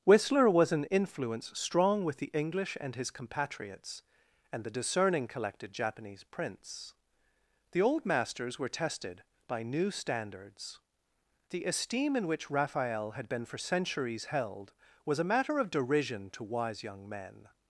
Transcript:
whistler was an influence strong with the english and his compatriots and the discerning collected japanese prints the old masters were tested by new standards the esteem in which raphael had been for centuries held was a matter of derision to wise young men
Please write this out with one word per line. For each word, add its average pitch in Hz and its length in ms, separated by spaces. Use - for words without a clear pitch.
whistler 233 460
was 170 220
an 151 140
influence 143 720
strong 196 500
with 151 120
the - 140
english 160 480
and 127 160
his 127 160
compatriots - 920
and 113 100
the 110 80
discerning 151 560
collected 104 460
japanese 107 500
prints - 720
the 175 100
old 277 240
masters 127 540
were 131 100
tested 95 540
by 113 140
new 151 280
standards 101 920
the 180 140
esteem 262 500
in 220 140
which 160 220
raphael 123 640
had 120 160
been 120 180
for 123 120
centuries 139 680
held 101 480
was 147 120
a 165 60
matter 262 340
of 220 120
derision 123 640
to - 120
wise 113 400
young 98 240
men 104 400